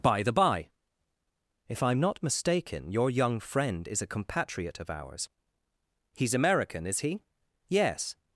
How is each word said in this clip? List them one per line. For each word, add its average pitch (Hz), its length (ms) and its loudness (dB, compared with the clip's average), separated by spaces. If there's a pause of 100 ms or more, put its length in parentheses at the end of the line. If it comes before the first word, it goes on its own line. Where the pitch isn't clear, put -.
By 104 220 4
the 117 100 2
by, 120 360 4 (960)
if 117 160 -2
I'm 127 160 2
not 180 240 0
mistaken, 135 680 -2
your 117 180 2
young 120 300 2
friend 104 480 -2
is 107 140 -4
a 101 60 -6
compatriot - 720 -4
of 82 100 -10
ours. 73 400 -8 (880)
He's 123 180 0
American, 127 540 2
is 98 120 -2
he?"" 165 220 -4 (480)
Yes." 175 460 0 (200)